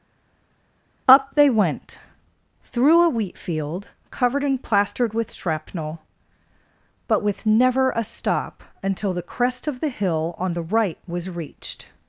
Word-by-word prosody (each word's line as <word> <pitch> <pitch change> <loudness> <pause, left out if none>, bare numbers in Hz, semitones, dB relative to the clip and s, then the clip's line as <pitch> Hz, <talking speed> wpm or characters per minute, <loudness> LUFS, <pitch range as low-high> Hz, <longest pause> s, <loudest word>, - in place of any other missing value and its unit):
Up 270 +1 +7
they 290 -2 +6
went, 205 -9 -1 0.6
through 295 +8 +4
a 340 - +4
wheat 220 -6 -3
field, 165 +3 -5 0.2
covered 260 +3 0
and 270 -2 0
plastered 215 +2 +1
with 230 -1 -2
shrapnel, 155 -1 -5 1.1
but - - +2
with 205 +1 -2
never 255 +4 +4
a 230 - -1
stop - - -3 0.2
until 195 0 -1
the 175 - -3
crest 250 - -2
of 260 -4 -3
the 310 - 0
hill 175 - -1
on 185 -2 -1
the 170 - -3
right 200 0 0
was 175 +1 -5
reached. 170 -4 -8
210 Hz, 140 wpm, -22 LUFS, 175-255 Hz, 1.1 s, Up